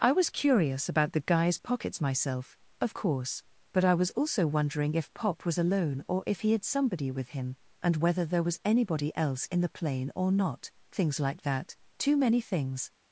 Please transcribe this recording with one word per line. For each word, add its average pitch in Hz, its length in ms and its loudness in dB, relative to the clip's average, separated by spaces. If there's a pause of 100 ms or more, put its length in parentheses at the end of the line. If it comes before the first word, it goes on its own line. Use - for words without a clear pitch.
I 247 100 4
was 349 180 0
curious 165 580 0
about 151 240 0
the 156 60 2
guy's 170 400 2
pockets - 420 -6
myself, 135 560 -4 (240)
of 240 140 -2
course, 135 500 -4 (300)
but 185 120 2
I 180 100 6
was 180 180 2
also 254 340 0
wondering 151 480 0
if 160 180 -2
Pop - 320 -4
was 170 140 0
alone 170 480 0
or 185 180 -2
if - 180 -4
he 214 100 2
had 220 120 0
somebody 196 460 -2
with 131 200 -6
him, 131 260 -6 (260)
and 170 140 2
whether 170 280 2
there 170 200 0
was 170 200 -2
anybody 185 520 2
else 139 300 0
in 180 140 0
the 175 80 2
plane 135 460 -4
or 185 160 0
not 190 400 -2 (220)
things 160 260 0
like 139 240 -2
that, 135 320 -4 (240)
too 285 180 2
many 240 240 4
things. 135 520 -4 (200)